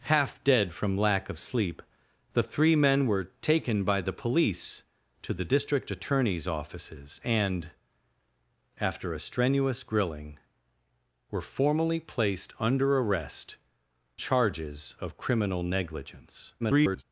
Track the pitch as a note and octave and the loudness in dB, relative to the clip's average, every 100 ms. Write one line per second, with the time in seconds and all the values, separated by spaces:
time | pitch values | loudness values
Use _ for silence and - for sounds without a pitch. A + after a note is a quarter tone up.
0 | - D3+ C3+ - - B2 F#2+ - G2+ F#2+ | 2 2 2 0 4 4 4 0 0 2
1 | G#2+ G2 - F2 - A#2+ F#2+ E2 - _ | 2 2 -2 -8 -4 -2 -2 -4 -16 _
2 | _ _ _ - A2 - D#3+ D#3 C#3+ C#3 | _ _ _ -2 0 2 4 6 4 4
3 | C3 G2 F2+ _ - D#3+ - G#2 F#2+ G2 | 2 0 -2 _ 2 2 2 0 2 2
4 | F#2 F#2 A#2 C#3+ C3+ F2+ - - _ _ | 0 -2 0 2 2 0 -8 -12 _ _
5 | _ _ - F2+ E2+ C#3+ - C#3 - G2 | _ _ -6 -4 2 0 2 -2 -2 -8
6 | - C#3 A#2+ F2 E2+ D#2+ D2+ F2 - C#2+ | -2 0 2 0 -2 -4 -4 -10 -10 -12
7 | C#2+ - - A2+ G2+ F#2 D#2+ _ _ _ | -14 -8 -2 0 2 -2 -6 _ _ _
8 | _ _ _ _ _ _ _ - G2+ - | _ _ _ _ _ _ _ -4 -4 -2
9 | F#2 D#2 - - B2+ C#3 C3+ A#2+ - A2 | -6 -6 -4 0 2 2 0 -2 0 0
10 | F#2 D2+ D2+ D2 _ _ _ _ _ _ | 0 -4 -10 -14 _ _ _ _ _ _
11 | _ _ _ G2 - - C#3+ D#3 E3 E3 | _ _ _ -6 -6 0 2 4 0 -2
12 | - - G#2+ F#2+ - - A2+ C3 C#3 C3+ | -4 0 0 0 -8 -2 0 2 2 2
13 | A2+ F2+ D2+ - - - _ _ _ _ | 2 0 -2 -10 -12 -16 _ _ _ _
14 | _ - - C3 A2+ D#2+ D#2 D2 - - | _ -12 0 2 2 0 -8 -8 -12 -8
15 | F2+ - - A#2 G2+ F#2 F2 F#2+ E2 D#2 | -10 -6 -2 0 2 0 0 0 -2 -6
16 | C2+ C2+ - - - _ A2+ C#3 D#3 F#3 | -10 -16 -16 -14 -14 _ 2 4 4 0
17 | - | -8